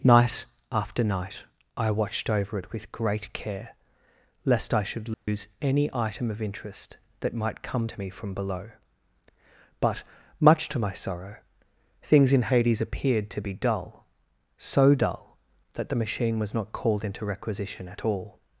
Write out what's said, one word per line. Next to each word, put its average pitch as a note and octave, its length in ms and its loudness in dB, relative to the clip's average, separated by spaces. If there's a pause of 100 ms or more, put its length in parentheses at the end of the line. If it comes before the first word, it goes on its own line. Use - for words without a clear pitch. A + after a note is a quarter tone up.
Night A#2+ 420 6 (260)
after A2 320 -2
night G2 400 -4 (340)
I A2+ 140 0
watched G#2 360 -2
over G#2 300 0
it F#2 140 -8
with - 200 -8
great G#2+ 420 -4
care G2+ 420 -8 (720)
lest B2 280 2
I G#2+ 80 2
should A2 260 -6
lose G#2+ 400 -4 (140)
any C#3+ 320 0
item A2+ 380 -2
of G#2+ 100 -6
interest - 560 -8 (220)
that - 160 -2
might A#2 260 -4
come A#2 260 -2
to A2 160 -6
me G2 120 -6
from G2 240 -8
below, G2 340 -4 (1120)
but, A2 220 0 (360)
much D#3 300 6
to - 100 -2
my G#2 140 -2
sorrow, F#2 440 -6 (680)
things C#3 320 6
in B2+ 80 4
Hades A#2+ 400 2
appeared A2+ 480 -2
to - 100 -4
be G2 140 -6
dull G#2 500 -4 (540)
so C#3 360 6
dull - 440 -2 (340)
that - 160 -6
the - 80 -2
machine A2+ 420 -2
was G#2+ 140 -2
not A2 200 -4
called G#2+ 300 0
into G#2 220 -6
requisition G2 640 -6
at F#2 160 -10
all. G#2 340 -2 (220)